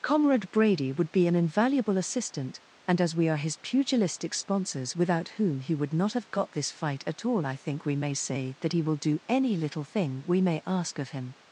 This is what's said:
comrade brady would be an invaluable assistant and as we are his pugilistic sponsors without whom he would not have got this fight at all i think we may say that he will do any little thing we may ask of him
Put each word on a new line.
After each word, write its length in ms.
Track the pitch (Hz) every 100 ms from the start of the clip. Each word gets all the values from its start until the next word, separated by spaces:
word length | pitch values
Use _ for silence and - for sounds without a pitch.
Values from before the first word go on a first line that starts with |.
comrade 480 | - 302 294 254 190
brady 420 | 214 220 170 135
would 200 | 139 165
be 160 | 196 170
an 80 |
invaluable 600 | 175 170 208 247 277 214 190
assistant 600 | 180 247 - - 131 - - - -
and 120 | 180
as 160 | 175
we 140 | 165 165
are 80 | 156
his 200 | 156 -
pugilistic 760 | - 262 262 254 185 - 170
sponsors 640 | - - 196 185 139 127
without 340 | 170 175 165 -
whom 300 | - 202 135
he 160 | 135
would 180 | 151 147
not 200 | 160 208
have 160 | 247 -
got 200 | 202 -
this 200 | 151 139
fight 320 | - 156 135
at 180 | - 156
all 220 | 233 226
i 100 | 147
think 300 | 135 - 143
we 100 | 147
may 180 | 143 143
say 440 | 139 - 135 131 131
that 120 | 160
he 100 | 170
will 140 | 156 151
do 240 | 156 151 -
any 300 | 262 262 185
little 260 | 151 156
thing 420 | 143 220 151 131 156
we 120 | 185
may 220 | 185 160 -
ask 340 | 185 165 -
of 100 | 135
him 260 | 139 127 135 -